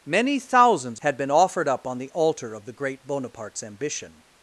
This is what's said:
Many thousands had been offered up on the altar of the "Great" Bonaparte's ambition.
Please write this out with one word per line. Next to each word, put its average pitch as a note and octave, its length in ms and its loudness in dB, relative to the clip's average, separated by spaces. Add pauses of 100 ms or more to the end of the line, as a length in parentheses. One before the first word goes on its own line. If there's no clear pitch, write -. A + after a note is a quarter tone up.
Many A#3+ 340 0
thousands F#3+ 600 4
had C#3+ 180 0
been C#3 140 -2
offered E3+ 360 4
up B2+ 180 0
on B2+ 120 -6
the C3 140 -10
altar D#3 420 0
of G#2 120 -14
the A#2+ 80 -12
"Great" C3+ 320 -6
Bonaparte's B2+ 580 -8
ambition. G#2 600 -10 (200)